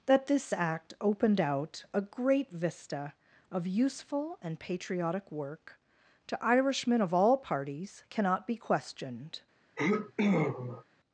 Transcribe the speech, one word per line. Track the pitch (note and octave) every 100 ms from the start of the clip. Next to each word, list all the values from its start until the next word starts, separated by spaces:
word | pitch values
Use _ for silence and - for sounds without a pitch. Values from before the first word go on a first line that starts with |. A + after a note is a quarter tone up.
| -
That | C4+
this | C4+ C#4+ -
Act | G3+ E3+ D#3+ _ -
opened | G#3 G#3 A3+ G3
out | D3+ C#3 D#3 - -
a" | G3+ G3 -
great | B3+ C#4 C4+
vista | E3+ E3+ - - D3 C#3+ _ _ _ _
of | F#3 F3
useful | F#3+ C4 - - C#4+ D4+ F4+
and | E3+ D#3+
patriotic | - F3+ - F3+ E3 F#3 -
work" | D3+ C#3 D#3 - - _ _ _ _ -
to | -
Irishmen | A3 B3 C4+ C4 - A#3+
of | F#3
all | F3 G#3 C4+
parties | - C#3+ C#3 C#3+ F#3+ - _
cannot | - G3 F#3 -
be | A3+
questioned. | - E3+ - - C#3 A#2 D3+ - _ _ _ - D3+ G#3+ - - G#3 E3+ C#3+ B2+ B2 - - _ _